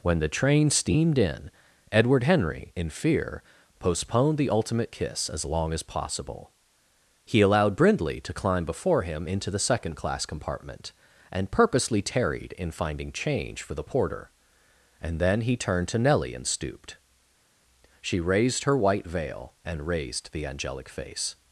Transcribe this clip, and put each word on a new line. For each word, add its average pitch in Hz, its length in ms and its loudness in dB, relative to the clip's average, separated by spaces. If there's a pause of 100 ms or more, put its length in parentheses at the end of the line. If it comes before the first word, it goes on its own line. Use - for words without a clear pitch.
When 85 180 2
the 78 100 0
train 147 400 4
steamed 156 480 4
in, 85 340 0 (400)
Edward 120 320 4
Henry, 95 520 0
in 85 140 -2
fear, - 540 -2 (360)
postponed 123 580 2
the 143 120 0
ultimate 113 420 0
kiss - 380 -4
as 78 160 -6
long 80 280 0
as 80 100 -4
possible. - 680 -8 (760)
He - 160 4
allowed 104 340 4
Brindley 147 460 4
to - 120 -10
climb 92 320 0
before 117 380 0
him 85 240 -4
into 95 260 -4
the 98 80 -2
second 95 360 -2
class 71 300 -4
compartment, - 680 -10 (380)
and 95 200 -4
purposely 135 500 2
tarried 69 520 -2
in 87 180 -6
finding 73 400 -6
change 76 500 -6
for - 140 -10
the - 80 -6
porter; - 480 -2 (680)
and 82 180 -4
then 95 220 2
he 117 160 0
turned 90 320 0
to 117 100 -2
Nellie 113 340 2
and 64 140 -8
stooped. - 500 -8 (1040)
She - 180 -2
raised 101 440 2
her 139 120 4
white 101 300 2
veil 76 480 -6 (100)
and 80 220 -6
raised 78 460 -4
the 78 120 -6
angelic 67 460 -8
face. - 460 -10 (160)